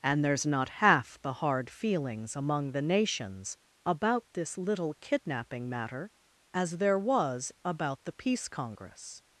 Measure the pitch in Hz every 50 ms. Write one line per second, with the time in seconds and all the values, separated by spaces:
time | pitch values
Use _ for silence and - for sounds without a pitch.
0 | - 139 143 147 147 143 143 135 - 151 143 135 131 - - - 214 202 175 135
1 | 117 - - - - 139 127 - 160 147 135 127 123 - - - - 220 196 165
2 | 139 127 113 107 110 110 - 143 139 147 147 147 143 139 127 139 143 156 180 202
3 | 220 208 - - 117 98 95 95 95 - - _ _ _ _ _ _ 170 175 151
4 | 214 220 247 233 - _ - 180 165 - - 196 185 190 214 185 170 151 156 _
5 | - - 285 277 _ 170 139 120 113 _ 127 120 123 123 123 120 113 110 127 131
6 | 170 220 _ _ _ _ _ _ _ _ - 180 180 165 170 170 202 202 196 196
7 | 196 240 269 233 160 135 127 123 127 - - _ _ 180 170 156 165 143 135 -
8 | _ 175 - - - 254 254 - - - - - 131 117 107 - 98 - - -
9 | - - - - _ _ _ _